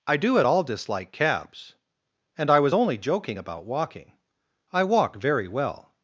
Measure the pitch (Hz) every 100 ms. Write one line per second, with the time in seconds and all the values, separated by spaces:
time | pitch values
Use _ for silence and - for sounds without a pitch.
0 | - 147 208 254 127 175 143 104 - 101
1 | 92 - 151 98 76 - - _ _ _
2 | _ _ _ - 151 147 143 185 233 113
3 | 123 196 - 98 92 82 95 135 160 92
4 | - _ _ _ _ _ _ 180 190 226
5 | 131 101 131 139 90 120 131 - - _